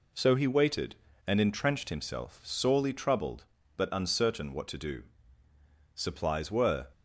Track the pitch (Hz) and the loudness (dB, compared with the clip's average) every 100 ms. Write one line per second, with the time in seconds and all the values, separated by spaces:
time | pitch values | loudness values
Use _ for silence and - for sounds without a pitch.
0 | _ - 131 127 139 139 147 - 64 - | _ 2 4 4 4 4 2 2 -6 -8
1 | _ _ - 101 104 - 143 139 - 76 | _ _ 0 4 4 2 0 0 -4 -6
2 | - 62 62 - - - 127 139 139 135 | -6 -8 -8 -14 -8 0 2 4 2 -2
3 | - 123 73 57 - _ _ - 92 95 | 0 0 -2 -6 -16 _ _ -4 -2 0
4 | 90 - 117 - 71 69 69 76 73 64 | -2 2 0 0 -6 -6 -8 -6 -6 -6
5 | - _ - - _ _ _ _ _ - | -12 _ -20 -20 _ _ _ _ _ -8
6 | - 80 82 78 76 110 117 71 67 _ | -8 -2 -2 -2 -2 0 2 0 -6 _